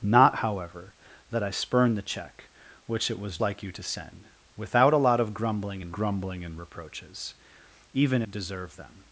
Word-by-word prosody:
Not, 120 +6 +8
however, 95 -3 -5 0.4
that 115 -2 -1
I 100 - -2
spurn 125 +3 +3
the 105 - -4
check, - - -9 0.4
which 115 0 0
it - - -6
was 100 -4 -7
like 100 -2 -1
you 95 -2 -8
to - - -12
send - - -7 0.3
without 130 +5 +5
a - - +7
lot 125 -4 +5
of 110 -3 0
grumbling 105 -3 -3
and 85 -2 -11
grumbling 95 -2 -3
and 80 -1 -10
reproaches, 85 -2 -11 0.6
even 130 -3 +3
deserve 95 -3 -8
them. 95 +1 -19
100 Hz, 170 wpm, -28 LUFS, 95-115 Hz, 0.6 s, Not